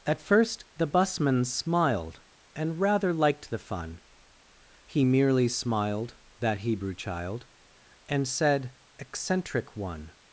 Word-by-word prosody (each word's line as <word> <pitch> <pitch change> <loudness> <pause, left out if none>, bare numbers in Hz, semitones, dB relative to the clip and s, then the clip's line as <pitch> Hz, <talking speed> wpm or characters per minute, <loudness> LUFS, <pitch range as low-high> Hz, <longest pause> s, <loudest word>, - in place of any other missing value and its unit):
At 155 0 0
first 225 +6 +3
the 165 - +1
'busman 150 -7 +2
smiled, 125 - 0 0.3
And 160 +2 -3
rather 200 -2 +3
liked 150 -2 +1
the 115 - -3
fun, 85 -2 -9 0.8
He 140 -3 +1
merely 130 -1 +5
smiled, 115 -2 -2 0.2
that 110 -3 0
Hebrew 100 -3 -3
child, 95 +5 -7 0.6
And 140 -1 0
said, 140 -1 +1 0.3
"Eccentric 180 -12 -3
one!" 85 -6 -9
130 Hz, 115 wpm, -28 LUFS, 105-160 Hz, 0.8 s, merely